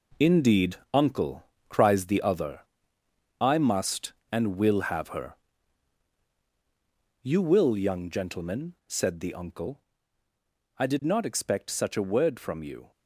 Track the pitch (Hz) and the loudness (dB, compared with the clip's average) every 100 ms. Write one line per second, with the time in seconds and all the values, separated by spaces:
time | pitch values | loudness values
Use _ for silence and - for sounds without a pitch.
0 | _ - 160 175 127 101 90 - _ 135 | _ 2 4 6 6 4 2 -4 _ 2
1 | 147 - 73 67 _ _ _ - 107 101 | 2 0 -4 -6 _ _ _ 4 6 4
2 | 90 101 104 85 76 67 _ _ _ _ | 2 0 0 -2 -6 -8 _ _ _ _
3 | _ _ _ _ 127 156 139 98 - - | _ _ _ _ 0 2 2 0 -2 -6
4 | - _ _ 113 110 92 107 101 - 85 | -10 _ _ -2 -2 2 2 2 0 -6
5 | 78 82 64 - _ _ _ _ _ _ | -6 -8 -10 -18 _ _ _ _ _ _
6 | _ _ _ _ _ _ _ _ _ _ | _ _ _ _ _ _ _ _ _ _
7 | _ _ 127 180 170 196 151 104 98 92 | _ _ -2 0 4 4 4 2 -2 -2
8 | 87 101 92 - 85 107 170 - _ - | -6 -6 -6 -8 -6 -6 -8 -14 _ -4
9 | 95 85 90 80 87 - 87 147 _ _ | -4 -4 -10 -8 -12 -10 -10 -10 _ _
10 | _ _ _ _ _ _ _ _ 135 143 | _ _ _ _ _ _ _ _ -2 -2
11 | 147 220 147 - - 101 - - 104 - | 0 -2 -2 -8 -4 -4 -4 -6 -4 -4
12 | 95 110 160 123 - 80 73 62 62 _ | -2 0 0 -4 -10 -8 -10 -12 -18 _